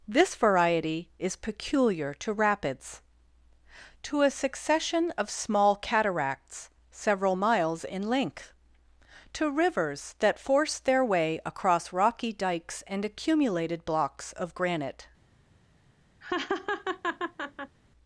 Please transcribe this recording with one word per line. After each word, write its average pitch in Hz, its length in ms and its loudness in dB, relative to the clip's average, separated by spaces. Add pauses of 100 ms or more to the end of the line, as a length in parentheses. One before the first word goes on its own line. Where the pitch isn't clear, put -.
This 277 260 4
variety 170 840 2
is 180 160 -4
peculiar 214 800 -2
to - 180 -6
rapids, 202 680 -2 (960)
to 294 220 0
a 277 80 6
succession 320 800 0
of 208 180 -4
small 202 460 2
cataracts 180 960 -2 (180)
several 190 460 0
miles 180 500 2
in 196 240 -6
length, - 460 -2 (800)
to 302 180 -2
rivers 220 680 0
that 208 200 2
force 285 400 0
their 262 240 2
way 165 400 0
across - 480 0
rocky 220 400 0
dikes 180 560 -4
and 196 160 -4
accumulated 202 800 0
blocks - 480 -2
of 175 220 -8
granite. 170 540 -4 (3000)